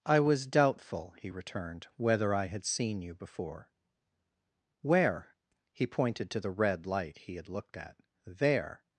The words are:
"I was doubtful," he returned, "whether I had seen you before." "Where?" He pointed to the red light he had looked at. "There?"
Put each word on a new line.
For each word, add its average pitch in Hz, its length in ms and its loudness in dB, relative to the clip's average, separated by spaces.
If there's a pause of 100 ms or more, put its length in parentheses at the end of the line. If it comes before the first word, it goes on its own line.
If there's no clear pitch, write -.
"I 151 140 6
was 143 280 2
doubtful," 131 720 2
he 101 100 -10
returned, 87 600 -8 (100)
"whether 110 360 2
I 98 120 0
had 95 180 -8
seen 107 380 -4
you 87 120 -10
before." - 560 -10 (1080)
"Where?" 139 560 2 (380)
He - 120 0
pointed 117 440 -2
to 110 100 -4
the 95 120 -4
red 92 340 0
light 92 420 -4
he 92 80 -10
had 85 140 -12
looked 95 260 -8
at. 78 220 -14 (280)
"There?" 107 600 -2 (140)